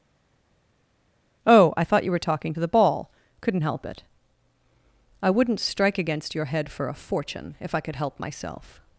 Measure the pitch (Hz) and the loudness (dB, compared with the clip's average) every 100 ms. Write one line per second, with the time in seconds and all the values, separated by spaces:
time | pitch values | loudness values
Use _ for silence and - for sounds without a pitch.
0 | _ _ _ _ _ _ _ _ _ _ | _ _ _ _ _ _ _ _ _ _
1 | _ _ _ _ - 233 165 - 165 208 | _ _ _ _ 6 8 8 4 2 2
2 | - 175 - 156 165 156 165 226 185 147 | 2 -2 -2 -4 -4 -4 0 4 4 2
3 | - _ _ _ - 185 151 120 - - | -8 _ _ _ -2 0 -2 -4 -10 -14
4 | _ _ _ _ _ _ _ _ _ _ | _ _ _ _ _ _ _ _ _ _
5 | _ _ 190 202 247 214 - - 202 196 | _ _ 0 2 2 0 -4 0 0 0
6 | 165 156 - 160 143 156 151 - 127 131 | -4 -4 -6 -6 -4 -4 -4 -6 -6 -6
7 | - 175 143 - 73 151 - 160 156 131 | -6 -6 -4 -10 -12 -12 -6 -6 -6 -6
8 | 143 - - - 80 - - - _ | -6 -6 -12 -10 -12 -12 -18 -20 _